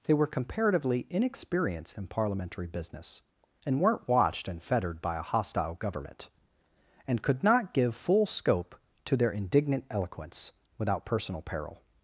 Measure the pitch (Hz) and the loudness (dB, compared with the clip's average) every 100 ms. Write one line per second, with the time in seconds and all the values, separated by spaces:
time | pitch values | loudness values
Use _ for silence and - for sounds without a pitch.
0 | - 151 147 - 123 - 220 180 135 123 | 4 2 4 0 -4 0 2 2 2 0
1 | - 175 247 - - 180 143 82 76 - | 0 0 0 -2 -2 0 0 -2 -6 -8
2 | 95 - 107 98 90 - 87 85 80 78 | -4 0 0 0 -4 -6 -6 -6 -6 -8
3 | - - _ _ _ _ - 135 190 220 | -6 -8 _ _ _ _ -2 2 2 2
4 | - 123 85 - - 87 - 120 90 82 | 2 4 4 2 -6 -8 0 0 0 -4
5 | 85 82 82 117 104 95 82 85 - 80 | -4 -4 -2 -2 0 -2 -4 -4 -6 -6
6 | 69 - - _ _ _ _ _ _ _ | -10 -14 -18 _ _ _ _ _ _ _
7 | - 117 - 131 196 247 202 139 123 113 | -2 0 0 2 4 4 2 2 2 0
8 | - 202 208 - - 92 87 - _ _ | 2 2 2 0 2 0 0 -16 _ _
9 | - 127 120 101 92 143 147 135 - 104 | -2 2 2 0 2 2 4 -2 -2 -4
10 | 87 - 76 - - _ _ - 104 92 | -4 -6 -6 -6 -6 _ _ -4 -2 -2
11 | - 110 - 85 - 80 73 - _ _ | -2 -4 -2 -8 -6 -6 -8 -14 _ _